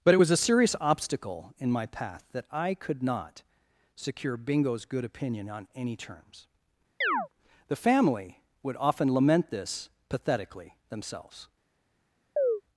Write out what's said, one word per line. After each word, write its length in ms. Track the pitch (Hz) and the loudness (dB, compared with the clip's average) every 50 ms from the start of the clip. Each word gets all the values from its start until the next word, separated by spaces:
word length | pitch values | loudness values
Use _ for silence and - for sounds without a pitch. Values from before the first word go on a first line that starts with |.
| _ | _
But 120 | 175 180 | 8 8
it 40 | |
was 140 | 190 180 156 | 8 8 6
a 80 | 175 | 6
serious 400 | - - - 233 240 240 208 - - | 2 4 4 6 6 6 4 2 0
obstacle 720 | 156 147 156 - - - 147 - - 104 90 82 87 101 - _ | 2 2 2 2 0 -6 -6 -6 -6 -8 -10 -10 -12 -16 -12 _
in 120 | 139 123 | -2 0
my 160 | 123 120 110 | 0 0 -2
path 380 | 107 - - 123 101 87 85 _ _ | -6 -8 -8 -8 -8 -10 -14 _ _
that 140 | - 127 - _ | -10 -10 -10 _
I 240 | - 151 170 185 196 | -6 -4 -2 -2 -4
could 280 | _ - - 151 131 | _ -4 -6 -4 -2
not 400 | 127 127 123 104 80 76 _ - _ _ _ _ _ _ _ _ _ _ _ | 0 -2 -2 -2 -6 -10 _ -20 _ _ _ _ _ _ _ _ _ _ _
secure 420 | - - 143 - - - 143 123 | -10 -10 -10 -8 -6 -6 -6 -6
Bingo's 480 | 117 117 139 143 151 143 131 120 110 - | -4 -4 0 2 2 2 2 0 -4 -6
good 200 | _ 135 131 120 | _ -6 -6 -6
opinion 440 | 113 - - 147 131 117 104 101 104 | -6 -8 -6 -4 -4 -4 -6 -6 -8
on 200 | 104 107 98 _ _ | -10 -12 -12 _ _
any 200 | 131 123 120 117 | -8 -6 -6 -6
terms. 540 | - - - 92 78 - _ - - - _ _ _ _ _ _ _ _ _ _ _ 1047 1077 1077 906 698 - _ _ _ _ _ _ _ | -8 -12 -16 -16 -18 -18 _ -20 -20 -20 _ _ _ _ _ _ _ _ _ _ _ -4 -4 -2 -2 -4 -8 _ _ _ _ _ _ _
The 80 | _ 147 | _ -8
family 640 | - - 233 254 277 254 156 123 101 95 90 - _ _ _ _ _ | -2 2 2 4 4 4 2 2 -2 -8 -14 -18 _ _ _ _ _
would 160 | - 135 120 | -10 -8 -6
often 360 | - 135 143 - - 156 135 131 | 0 0 0 0 2 0 2 4
lament 360 | 131 135 147 160 175 165 - | 4 6 6 6 4 2 -2
this 400 | 123 101 90 - - - - - _ _ _ | -6 -8 -6 -8 -10 -10 -12 -16 _ _ _
pathetically 680 | _ - 127 _ - 131 110 92 - - 95 85 80 _ _ _ | _ -8 -4 _ -2 -2 -2 -4 -10 -14 -16 -16 -18 _ _ _
themselves. 600 | _ 117 107 98 - - 82 78 - - - - _ _ _ _ _ _ _ _ _ _ _ _ _ _ _ _ _ _ 587 539 494 453 403 _ _ _ | _ -12 -12 -10 -10 -12 -14 -14 -16 -20 -20 -20 _ _ _ _ _ _ _ _ _ _ _ _ _ _ _ _ _ _ 0 2 2 0 -2 _ _ _